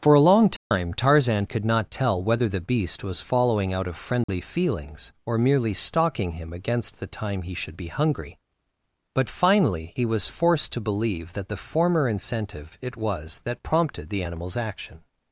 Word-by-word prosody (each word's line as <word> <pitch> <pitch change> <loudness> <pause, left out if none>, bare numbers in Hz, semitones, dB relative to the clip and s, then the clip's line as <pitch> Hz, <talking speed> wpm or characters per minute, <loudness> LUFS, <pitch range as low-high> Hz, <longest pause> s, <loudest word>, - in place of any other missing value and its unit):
For 150 0 +8
a 145 +2 +8
long 205 +3 +8
time 90 - -2
Tarzan 125 -5 +4
could 110 +1 -4
not 115 -1 +1
tell 125 -8 +1
whether 115 +5 +1
the 95 -3 -5
beast 110 -8 0
was 95 -3 -1
following 115 -7 +1
out 95 0 -2
of 90 -1 -7
friendly 105 -4 -2
feelings 90 - -3
or 115 -1 -1
merely 120 -3 +3
stalking 145 - +3
him 80 +1 -10
against 115 +5 -2
the - - -6
time 100 -3 -4
he 90 +1 -8
should 80 -2 -4
be 85 -2 -8
hungry; 150 - -2 0.7
but 130 -2 +1
finally 140 - +2
he 120 - +1
was 110 -7 +1
forced 170 -2 +2
to 120 - 0
believe 100 -6 -3
that 100 -1 -7
the 105 -2 -5
former 160 - +1
incentive 100 -7 -4
it 125 0 -7
was 95 -8 -3
that 120 0 -5
prompted 160 - -1
the 100 -1 -3
animal's 85 0 -6
action. 105 -8 -6
110 Hz, 180 wpm, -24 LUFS, 90-125 Hz, 0.7 s, For